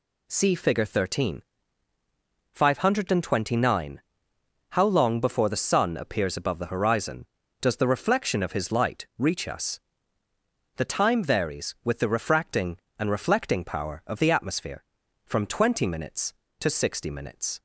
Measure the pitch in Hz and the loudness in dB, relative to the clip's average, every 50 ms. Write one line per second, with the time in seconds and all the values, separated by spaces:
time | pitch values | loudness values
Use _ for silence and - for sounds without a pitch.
0 | _ _ _ _ _ _ - - - 196 180 - - 151 117 107 110 - - 107 | _ _ _ _ _ _ -2 0 2 2 2 2 0 0 2 2 0 0 0 0
1 | 92 - - - 139 101 73 58 _ _ _ _ _ _ _ _ _ _ _ _ | 0 0 0 -2 -2 -2 -2 -6 _ _ _ _ _ _ _ _ _ _ _ _
2 | _ _ _ _ _ _ _ _ _ _ _ - 147 143 143 - - 190 202 208 | _ _ _ _ _ _ _ _ _ _ _ 2 4 4 4 4 2 2 2 2
3 | 185 - 190 175 165 - - 113 107 - 120 117 123 127 110 90 76 71 69 - | 0 0 0 0 2 2 0 0 0 0 0 2 2 2 2 0 -2 -6 -10 -14
4 | _ _ _ _ _ _ _ _ _ _ _ _ _ _ - 180 190 214 190 165 | _ _ _ _ _ _ _ _ _ _ _ _ _ _ 2 2 2 4 6 6
5 | 131 113 117 117 120 123 - - 110 104 104 - - - - 147 110 90 82 71 | 4 4 4 2 0 0 2 2 2 2 0 -2 0 2 2 2 2 2 -2 -6
6 | - - - 113 98 92 - 98 - 95 87 82 87 85 92 92 101 110 117 107 | -8 -4 -2 0 0 0 -2 -4 -4 -4 -4 -4 -4 -6 -2 0 2 2 2 2
7 | - - - 123 120 _ _ _ _ _ _ _ - 131 113 - 131 123 131 - | 0 -6 -10 -12 -16 _ _ _ _ _ _ _ 0 0 2 2 2 2 2 0
8 | - - 240 233 - - - 107 95 90 - 101 90 - 107 117 123 82 - - | 2 0 0 0 0 -2 -2 0 -2 0 -2 -4 -4 0 0 0 0 0 -2 -8
9 | - _ _ - 120 151 185 - - - - - - - - - _ _ _ _ | -18 _ _ 0 0 0 0 -2 -6 -8 -8 -8 -8 -8 -8 -10 _ _ _ _
10 | _ _ _ _ _ _ _ _ _ _ _ _ _ _ _ - 127 - - - | _ _ _ _ _ _ _ _ _ _ _ _ _ _ _ -6 -4 -4 0 2
11 | 202 220 247 233 185 139 123 101 87 78 71 73 - - - _ _ 120 117 - | 2 4 4 2 2 2 2 2 0 -2 -6 -8 -10 -12 -12 _ _ -2 0 0
12 | 123 107 110 113 - - 160 156 165 _ - 117 92 87 85 - _ _ _ - | 0 0 0 -2 2 2 0 0 0 _ -2 -2 -2 -2 -4 -8 _ _ _ -4
13 | 107 104 104 101 - - 190 226 - - 127 92 85 - - 78 76 78 73 76 | -2 0 0 0 2 2 2 2 2 -2 -2 -2 -2 -4 -6 -4 -4 -6 -8 -10
14 | _ - 107 - 160 156 165 - - 95 - - - 76 69 - _ _ _ _ | _ -10 -2 0 2 2 2 0 -2 -4 -8 -6 -8 -8 -12 -12 _ _ _ _
15 | _ _ _ _ _ _ - 113 104 - - - 214 240 233 - 131 92 85 82 | _ _ _ _ _ _ 0 0 0 -2 0 2 2 2 2 0 0 0 0 -4
16 | 78 - _ - - - _ _ _ _ _ _ - 156 - - - 104 - - | -6 -8 _ -8 -8 -8 _ _ _ _ _ _ -4 -2 0 0 -2 -2 -2 -4
17 | - 80 71 71 69 - - _ - - - - | -8 -6 -8 -6 -10 -12 -10 _ -8 -8 -8 -8